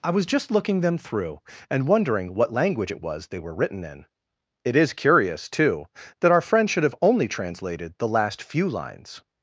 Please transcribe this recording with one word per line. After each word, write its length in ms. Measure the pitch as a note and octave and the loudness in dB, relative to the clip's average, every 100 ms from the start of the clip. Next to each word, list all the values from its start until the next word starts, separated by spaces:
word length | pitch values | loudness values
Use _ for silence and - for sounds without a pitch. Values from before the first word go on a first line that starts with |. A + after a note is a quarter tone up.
"I 60 | E3 | 0
was 160 | F3+ | 0
just 240 | F#3 C#4 - | 0 -2 2
looking 320 | G#3+ - F#3+ | 0 2 0
them 160 | E3+ E3+ | 0 -2
through 440 | - A2 E2+ D2+ - - - | -4 -4 -4 -8 -18 -20 -4
and 180 | C3+ C3+ | -2 2
wondering 460 | G#3+ E3+ G#2+ F2+ | 2 4 0 -2
what 180 | F#2 A#2 | 0 2
language 400 | A#2+ F#3 C3+ F#2 | 2 0 0 -4
it 120 | - | -4
was 260 | E2 D#2 - | -6 -8 -8
they 120 | F#2 | -10
were 140 | E2 | -10
written 300 | E2 - F#2+ | -4 -4 -4
in. 220 | E2 C#2+ - _ _ _ _ _ | -12 -14 -20 _ _ _ _ _
It 140 | B2 B2+ | 0 2
is 160 | D#3 | 2
curious, 560 | - C#3 E3 F#2+ D#2+ - | 2 4 4 2 -4 -8
too, 380 | - D3+ D#2+ D2+ - - _ | 0 0 0 -8 -20 -20 _
that 100 | F3 | 4
our 80 | F3 | 4
friend 280 | - A3 G#3+ | 4 2 2
should 140 | - | 0
have 120 | D3 - | 0 2
only 260 | F3+ A#3+ A#2 | 2 4 0
translated 680 | - F#2 E2+ F#2 E2+ E2+ - | -4 -6 -6 -8 -6 -10 -6
the 100 | A#2 | 0
last 340 | A2+ G#2+ - | 0 0 -6
few 280 | - D3 F#3+ | -6 -4 -2
lines." 540 | G#2 B1+ G1+ - - _ _ | -4 -8 -14 -20 -20 _ _